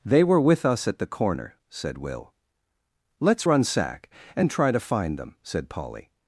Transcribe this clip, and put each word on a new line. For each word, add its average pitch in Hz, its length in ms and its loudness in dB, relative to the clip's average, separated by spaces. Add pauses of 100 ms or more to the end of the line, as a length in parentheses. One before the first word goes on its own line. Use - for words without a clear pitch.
"They 143 200 4
were 175 180 4
with 156 240 4
us 123 220 0
at 101 100 -4
the - 80 -4
corner," 82 520 -4 (120)
said 67 300 -8
Will. 65 340 -10 (840)
"Let's 196 280 2
run 147 200 4
sack, 69 440 -4 (280)
and 180 120 2
try 139 220 0
to 117 80 0
find 85 400 -2
them," - 240 -14
said 73 240 -6
Polly. 60 420 -12 (180)